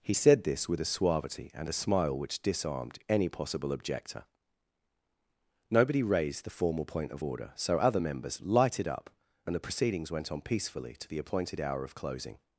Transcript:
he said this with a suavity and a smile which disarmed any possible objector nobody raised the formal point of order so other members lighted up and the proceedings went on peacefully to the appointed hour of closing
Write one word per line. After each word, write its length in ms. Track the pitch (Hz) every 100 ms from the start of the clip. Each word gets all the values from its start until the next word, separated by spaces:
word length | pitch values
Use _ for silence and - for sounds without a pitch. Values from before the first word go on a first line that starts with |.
he 120 | -
said 320 | 104 151 139
this 240 | 76 69 -
with 100 | 82
a 60 |
suavity 640 | 80 - 90 80 65 - 67
and 160 | - 78
a 100 | -
smile 380 | - 95 78 67
which 240 | 71 -
disarmed 580 | 101 90 82 67 60 - -
any 200 | 107 87
possible 440 | - 71 71 69
objector 520 | 69 - 67 - 57 - _ _ _ _ _ _ _ _ _ _ _ _ _ _
nobody 320 | 113 131 143
raised 420 | 113 92 76 69
the 120 | - -
formal 280 | 87 80
point 260 | 76 85 71
of 140 | 69
order 300 | 76 60 55
so 240 | - - 85
other 220 | 123 104
members 420 | 82 67 67 -
lighted 480 | 92 117 127 - 87
up 200 | 65 - _ _ _ -
and 80 |
the 100 | 85
proceedings 460 | - - 120 92 80
went 220 | 80 78
on 80 | 78
peacefully 560 | - 113 - - 60 58
to 100 | -
the 120 | 76
appointed 420 | 71 95 87 -
hour 240 | 71 69
of 100 | 67
closing 440 | - 73 65 64 52 _